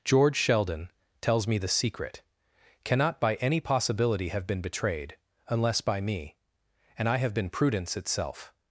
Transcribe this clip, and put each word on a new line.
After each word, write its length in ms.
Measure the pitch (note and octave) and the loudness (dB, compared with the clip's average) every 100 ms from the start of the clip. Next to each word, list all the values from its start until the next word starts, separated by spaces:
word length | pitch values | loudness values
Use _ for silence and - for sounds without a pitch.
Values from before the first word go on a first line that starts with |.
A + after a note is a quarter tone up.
George 320 | - C3+ D3 | 4 4 6
Sheldon 540 | C#3 - A2+ F#2 D#2+ F2 _ _ _ | 4 2 2 2 -4 -8 _ _ _
tells 260 | - A#2 G#2+ | 0 2 2
me 100 | G#2+ | 0
the 100 | F#2+ | 0
secret 540 | - A#2 - C#2 - _ _ _ _ - _ | 0 0 -4 -10 -10 _ _ _ _ -20 _
cannot 360 | - B2+ D#3 - | 0 2 2 2
by 160 | A2+ | 0
any 240 | G#2+ B2+ D#3+ | 0 0 -2
possibility 720 | - C3 - A2 A#2 G2+ F2+ | 0 0 0 0 2 0 -2
have 180 | G2 F#2 | -4 -2
been 140 | F#2+ | -4
betrayed, 540 | F2+ - A2 D#2+ C#2+ - _ _ - | -4 -2 -2 -2 -8 -14 _ _ -4
unless 340 | A#2 A#2 A2 | 0 0 0
by 200 | - G2 | -2 -2
me; 340 | G2+ G2 D2 _ _ _ _ _ _ - | -2 -4 -6 _ _ _ _ _ _ -4
and 100 | A#2 | 0
I 100 | B2+ | 0
have 160 | B2+ | 0
been 160 | G#2+ F#2 | 0 -2
prudence 460 | - D3 G#2 F2 | 2 2 2 -2
itself. 560 | G#2 - - D2+ - - _ _ | -6 -2 -2 -2 -6 -16 _ _